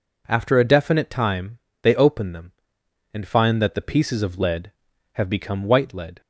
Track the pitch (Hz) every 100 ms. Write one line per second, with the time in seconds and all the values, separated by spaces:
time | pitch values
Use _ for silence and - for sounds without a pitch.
0 | _ _ - 117 - 127 117 143 - 160
1 | 127 131 110 92 95 117 _ _ 113 120
2 | 147 - 95 85 90 _ _ _ _ _
3 | _ 107 98 120 113 113 104 - - 147
4 | 151 113 101 90 92 85 92 _ _ _
5 | _ - 98 101 - 98 101 131 131 92
6 | 82 87